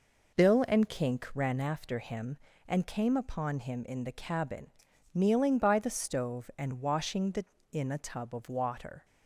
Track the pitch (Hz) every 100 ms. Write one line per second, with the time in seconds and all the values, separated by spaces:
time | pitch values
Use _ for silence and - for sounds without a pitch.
0 | _ _ _ - 185 233 262 214 220 -
1 | 139 123 - 135 135 127 139 156 - 120
2 | - 113 117 147 - _ - 180 175 -
3 | 226 262 262 - 151 143 123 123 117 131
4 | 123 - - 165 143 - - _ _ _
5 | _ 170 196 233 277 262 208 214 233 -
6 | - 135 123 123 120 - 139 127 139 151
7 | - 196 190 196 190 _ _ 160 131 147
8 | - 123 120 120 120 127 123 120 - -
9 | _ _